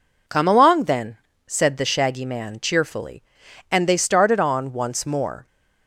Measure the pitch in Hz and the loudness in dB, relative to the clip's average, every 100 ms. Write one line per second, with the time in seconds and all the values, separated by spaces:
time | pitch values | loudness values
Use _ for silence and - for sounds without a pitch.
0 | _ _ _ 151 170 214 294 349 196 127 | _ _ _ 0 4 6 6 4 0 -2
1 | 110 117 _ _ _ - 151 139 135 - | -4 -14 _ _ _ 0 0 0 -4 0
2 | 131 127 131 123 110 110 - 170 156 107 | -2 -2 -8 -8 -10 -8 -2 -2 -2 -6
3 | 76 62 _ _ - - _ 185 175 175 | -12 -16 _ _ -20 -20 _ 0 2 0
4 | - 185 208 220 156 131 135 123 120 120 | 2 4 4 2 0 -2 -4 -6 -4 -4
5 | 147 143 110 60 - _ _ _ | -6 -4 -4 -8 -18 _ _ _